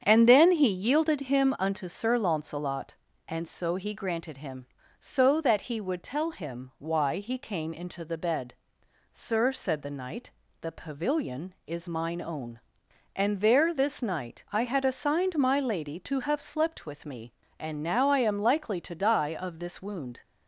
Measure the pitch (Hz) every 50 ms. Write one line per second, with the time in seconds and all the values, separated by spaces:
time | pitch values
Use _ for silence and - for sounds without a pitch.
0 | - 196 214 226 233 226 247 277 330 359 370 311 302 220 190 185 190 226 269 311
1 | 311 320 302 262 269 - 277 269 269 269 254 - 185 196 196 - 196 175 - -
2 | - 226 240 240 214 180 160 151 147 - - 147 151 139 135 135 - - - _
3 | _ _ _ _ _ - 160 165 170 - - - 180 170 175 185 175 214 214 202
4 | 196 185 170 165 165 165 143 135 151 139 131 127 123 _ _ _ _ _ _ _
5 | - - - - 254 262 294 320 - 262 220 202 - - 233 220 202 185 180 175
6 | - - 262 294 311 330 320 - 185 139 123 123 131 127 _ _ 131 160 160 156
7 | 147 139 147 196 202 220 254 254 - - 220 170 156 160 165 - 180 175 - 180
8 | 165 156 165 160 185 170 165 143 127 127 - _ _ _ _ _ _ _ _ _
9 | _ _ _ - - - 233 220 233 262 254 - - - 160 143 139 143 143 139
10 | 127 127 147 240 - - _ _ _ _ _ _ - 165 - - - 165 143 143
11 | 165 220 302 330 226 135 127 131 170 185 - _ _ - 170 170 170 175 165 165
12 | 165 165 170 170 175 - 160 147 123 120 117 - _ _ _ _ _ _ _ _
13 | _ _ _ - 196 208 208 185 202 214 240 277 320 339 330 269 269 285 - -
14 | 254 208 180 147 123 117 - - - _ - 214 247 233 247 277 254 262 254 -
15 | - 294 302 339 370 381 339 311 262 254 269 285 269 247 214 170 151 151 147 185
16 | _ - 277 269 233 285 302 285 - - - 302 311 330 - - - 156 147 -
17 | - 151 135 117 113 120 _ _ _ _ _ _ - 160 156 147 151 165 185 233
18 | 269 285 285 269 240 214 202 202 202 226 285 330 - - 202 175 - - 175 160
19 | 190 214 226 175 151 147 165 - 185 180 165 160 175 175 - - - 208 208 180
20 | 135 123 120 - _ _ _ _ _